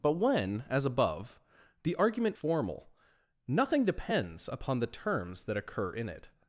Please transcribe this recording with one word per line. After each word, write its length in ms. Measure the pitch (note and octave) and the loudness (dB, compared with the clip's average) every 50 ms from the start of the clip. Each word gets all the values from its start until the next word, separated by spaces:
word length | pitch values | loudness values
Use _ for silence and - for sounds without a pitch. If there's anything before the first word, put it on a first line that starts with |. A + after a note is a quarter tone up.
But 120 | - D3 D#3 | 4 2 2
when, 520 | E3+ G#3 C4 C#4 E3 G2 F#2+ G2+ G#2+ B2+ | 4 4 4 4 4 2 0 -2 -4 -4
as 180 | - B2+ C#3 C3+ | -2 0 0 0
above, 540 | C3+ B2 C3 A#2+ F#2 D#2 D#2 G2+ - - - _ _ _ - - _ _ _ | 2 2 4 2 2 2 -4 -8 -14 -16 -20 _ _ _ -20 -20 _ _ _
the 140 | - D#3 E3+ | -4 -2 2
argument 420 | - F#3+ A#3 A3 A#3+ A#3 G#3+ | 4 2 2 4 2 0 0
formal, 640 | - - - D3+ E3 D#3 A#2+ F#2 D2+ - - - - _ _ _ _ _ _ _ _ _ _ | -2 -2 -2 0 0 2 0 -2 -4 -6 -12 -20 -20 _ _ _ _ _ _ _ _ _ _
nothing 380 | - C3 G3 C#4 C4+ - C#4+ B3 | 0 2 2 2 4 4 4 4
depends 640 | G3 - - - - A#3 F3+ G2+ E2+ E2 E2+ - | 2 0 -2 -2 0 0 0 0 -2 -8 -10 -8
upon 320 | - B2 - - - C3 B2 | -8 -6 -6 -2 -2 0 0
the 60 | A#2 | 0
terms 600 | - - - - G#3+ G3 B2+ F2 F2+ F#2 - - | -2 -4 -6 -4 -2 -2 -2 -2 -4 -8 -8 -6
that 120 | - G#2+ | -4 -4
occur 340 | G#2 - - - - G2+ F2+ | -4 -4 -4 -4 -4 -4 -2
in 180 | - A2+ A#2 - | -4 -6 -6 -6
it. 200 | D#2+ - - - _ _ _ | -8 -12 -16 -20 _ _ _